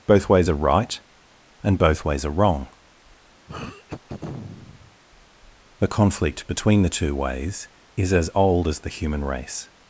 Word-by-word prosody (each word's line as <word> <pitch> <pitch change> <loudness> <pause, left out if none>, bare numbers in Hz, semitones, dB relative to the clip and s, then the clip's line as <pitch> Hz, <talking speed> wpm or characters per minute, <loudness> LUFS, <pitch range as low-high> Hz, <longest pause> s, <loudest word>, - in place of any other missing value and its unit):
Both 100 -2 +5
ways 90 -2 +5
are 90 - +2
right 75 +2 +1 0.6
and 100 -3 +1
both 80 -2 +2
ways 75 -1 -2
are - - -3
wrong. 80 -6 +1 3.1
The - - +2
conflict 100 -2 0
between 105 -2 +3
the 90 - +1
two 70 - -2
ways 70 +7 -5 0.3
is 95 -1 -1
as 85 -3 +2
old 90 -3 +3
as 75 - -3
the - - -9
human 75 -2 -5
race. 70 -2 -7
85 Hz, 135 wpm, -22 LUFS, 70-95 Hz, 3.1 s, Both